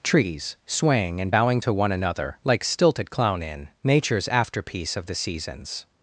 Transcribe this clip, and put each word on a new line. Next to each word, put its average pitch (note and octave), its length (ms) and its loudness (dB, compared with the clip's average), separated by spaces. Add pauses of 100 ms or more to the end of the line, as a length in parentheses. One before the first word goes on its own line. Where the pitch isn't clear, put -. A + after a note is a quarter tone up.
Trees, F#2 600 0
swaying G2+ 560 0
and F#2+ 100 0
bowing A#2 320 4
to A#2 120 -2
one G2+ 200 2
another, F#2 520 -2
like B2 200 0
stilted - 460 2
clown G2+ 320 0
in D2 260 -8 (140)
Nature's C3+ 460 2
afterpiece G#2 680 -2
of F2+ 100 -6
the F2+ 80 -6
seasons. D2+ 720 -8 (160)